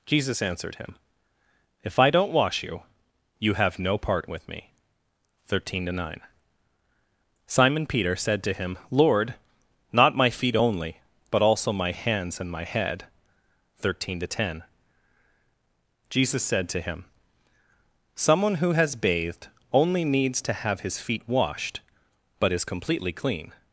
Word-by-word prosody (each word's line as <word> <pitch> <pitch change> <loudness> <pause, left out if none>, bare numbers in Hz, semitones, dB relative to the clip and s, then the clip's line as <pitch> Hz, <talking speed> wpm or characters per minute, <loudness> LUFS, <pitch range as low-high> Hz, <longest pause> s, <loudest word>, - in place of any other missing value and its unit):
Jesus 135 -6 +1
answered 90 -5 -4
him, - - -14 0.9
"If - - -5
I 130 +2 +9
don't 180 +6 +3
wash 150 - +2
you, - - -10 0.6
you 110 -1 +2
have 95 -1 +1
no 95 +2 0
part - - -2
with - - -11
me." - - -13 0.7
Thirteen 95 -2 -3
to 90 - -4
nine 90 -3 -7 1.3
Simon 135 +5 +4
Peter 100 -10 0
said 105 0 0
to 100 - -1
him, 90 -1 -7
"Lord, 125 -4 +4 0.6
not - - +7
my 130 -2 +5
feet 125 0 -1
only, 100 -8 0 0.3
but - - +2
also 110 +1 +4
my 90 -3 -1
hands 95 -4 -3
and 95 -2 -7
my 85 -1 -7
head!" 85 - -3 0.7
Thirteen 90 -2 -4
to 90 - -5
ten 90 -8 -4 1.5
Jesus 130 -2 +2
said 90 -2 +1
to - - -2
him, - - -8 1.1
"Someone 195 +6 +4
who 175 0 +1
has 160 -4 +3
bathed 85 -6 -1 0.2
only 170 +7 +3
needs 135 -3 +1
to - - -2
have 100 -4 -3
his 95 -3 -4
feet 115 0 -5
washed, 130 +2 -1 0.6
but 95 - +3
is 90 0 0
completely 90 - -3
clean. - - -5
110 Hz, 140 wpm, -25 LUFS, 90-130 Hz, 1.5 s, I